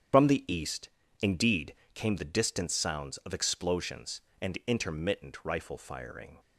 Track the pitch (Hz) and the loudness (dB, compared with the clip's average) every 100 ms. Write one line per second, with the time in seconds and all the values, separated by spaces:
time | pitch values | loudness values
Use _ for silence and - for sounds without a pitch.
0 | _ 135 143 139 - 85 73 - - _ | _ 6 8 4 2 -4 -2 -8 -10 _
1 | _ _ 101 90 117 92 67 - _ - | _ _ 0 4 2 2 -2 -16 _ -4
2 | 110 92 73 107 113 - 85 - 87 76 | -2 -2 0 0 0 -2 -2 -2 -2 -2
3 | 69 - - 92 - - 87 90 - - | -6 -10 -8 -2 -2 0 0 0 0 -8
4 | - - _ _ 95 85 - 120 95 78 | -10 -12 _ _ -4 -4 0 0 0 -2
5 | 87 - 71 - - 82 - - - 65 | -2 -2 -6 -10 -4 -4 -4 -12 -10 -10
6 | 62 - - - _ | -10 -14 -16 -20 _